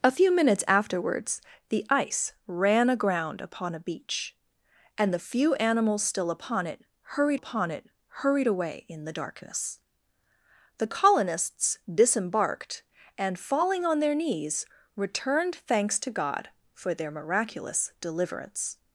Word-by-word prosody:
A 255 - +8
few 365 +6 +5
minutes 275 - +5
afterwards 195 -2 +2 0.3
the - - -1
ice - - +2
ran 205 +7 +4
aground 185 -10 0
upon 175 -2 -7
a - - -9
beach, 175 - -5 0.6
and 205 -3 +2
the 175 - 0
few 275 - +1
animals 225 -2 +2
still 190 -4 0
upon 165 - -3
it - - -8 0.2
hurried 285 -1 0
upon 275 - -2
it - - -8 0.2
hurried 275 -1 +1
away 180 -8 -1
in 155 -2 -12
the 160 - -8
darkness. - - -6 1.0
The - - 0
colonists 400 +1 +3
"disembarked," 220 -1 +3 0.4
and 190 -2 -2
falling 345 - 0
on 320 -2 +2
their 295 -1 +2
knees, 160 - -2 0.3
returned 275 - 0
thanks 210 -8 +1
to 260 - -4
God 145 - -3 0.2
for 180 - -4
their 160 -2 -5
miraculous 180 +9 -1
deliverance. 170 +1 -4
210 Hz, 135 wpm, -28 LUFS, 175-275 Hz, 1.0 s, A